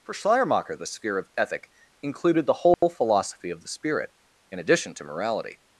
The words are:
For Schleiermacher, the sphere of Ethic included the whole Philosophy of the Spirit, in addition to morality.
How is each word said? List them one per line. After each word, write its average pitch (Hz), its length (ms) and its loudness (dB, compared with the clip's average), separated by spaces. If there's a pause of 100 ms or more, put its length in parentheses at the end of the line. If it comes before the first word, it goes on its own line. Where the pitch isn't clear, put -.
For 107 100 -12
Schleiermacher, 190 600 2
the 82 120 -12
sphere 101 320 -4
of 90 180 -8
Ethic 101 320 -2 (340)
included 156 440 0
the - 180 0
whole 175 280 6
Philosophy 104 600 0
of 82 120 -10
the - 60 -18
Spirit, 143 440 -6 (400)
in 92 60 -10
addition 90 360 0
to - 100 -16
morality. 87 560 -6 (200)